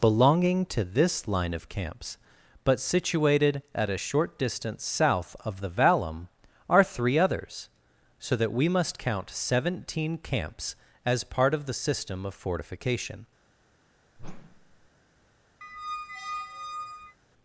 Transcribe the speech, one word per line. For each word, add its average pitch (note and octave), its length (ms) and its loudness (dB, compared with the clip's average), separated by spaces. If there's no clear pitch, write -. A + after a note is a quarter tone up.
Belonging E3 640 6
to - 180 -2
this A#2 440 2
line F2+ 260 0
of - 160 -6
camps, - 480 -8
but C3 160 2
situated D3 800 2
at G#2 160 0
a F#2+ 80 -2
short E3 400 -2
distance A2 440 -4
south A2+ 640 0
of G2 160 -6
the G2 80 -4
vallum, F#2 600 2
are F#3 160 8
three B2 320 0
others, D#3 500 0
so - 200 -2
that G#2+ 160 2
we C#3+ 160 2
must F3+ 280 0
count G2+ 320 -2
seventeen D#3+ 880 -2
camps - 600 -6
as B2 200 0
part C3+ 300 2
of D3 120 -6
the C3 80 -4
system G2 520 -4
of G2 80 -6
fortification. F#2+ 920 -6